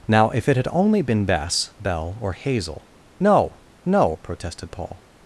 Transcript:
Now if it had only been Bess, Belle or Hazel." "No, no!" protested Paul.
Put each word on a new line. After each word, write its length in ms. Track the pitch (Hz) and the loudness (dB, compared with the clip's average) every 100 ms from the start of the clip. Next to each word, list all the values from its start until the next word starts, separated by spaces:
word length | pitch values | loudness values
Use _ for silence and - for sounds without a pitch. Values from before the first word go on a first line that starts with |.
| - | 4
Now 220 | 110 110 | 4 4
if 180 | 127 - | 2 0
it 80 | 127 | 0
had 100 | 123 | 0
only 300 | 165 208 214 | 0 2 2
been 240 | 127 110 | 2 0
Bess, 460 | 98 85 85 - - - | 2 0 0 -4 -4 -6
Belle 400 | 98 82 82 104 | -4 -4 -6 -6
or 140 | 101 | -8
Hazel." 560 | 87 139 123 82 - - _ _ _ | -6 -4 -4 -4 -12 -16 _ _ _
"No, 380 | 196 180 87 - - _ | 4 4 2 -6 -20 _
no!" 340 | 175 196 107 78 | 0 2 2 0
protested 540 | - 85 85 - 87 | -8 -10 -10 -10 -14
Paul. 320 | - 80 - _ _ | -12 -12 -14 _ _